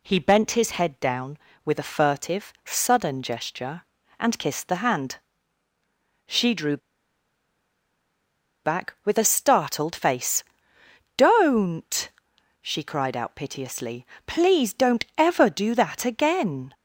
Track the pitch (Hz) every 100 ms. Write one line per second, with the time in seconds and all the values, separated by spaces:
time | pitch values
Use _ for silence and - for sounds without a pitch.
0 | - 190 - 208 214 233 - - 175 135
1 | 135 127 131 151 _ _ - 147 - -
2 | 147 143 - 190 - _ - - - 247
3 | 170 131 127 117 - - 127 170 _ _
4 | _ _ 233 - 147 - - 180 240 175
5 | 135 - _ _ _ _ _ _ _ _
6 | _ _ _ - 240 185 151 143 _ _
7 | _ _ _ _ _ _ _ _ _ _
8 | _ _ _ _ _ _ 151 175 - -
9 | 202 208 214 - - 233 143 - 151 -
10 | 160 123 - - - _ _ _ _ _
11 | _ - 294 453 330 233 190 160 _ -
12 | - _ _ _ _ _ - - - 151
13 | 135 123 113 - 139 - 131 - 120 120
14 | - - - - 349 359 233 - 254 233
15 | - - 320 349 254 147 208 233 208 -
16 | 247 226 302 370 226 139 131 _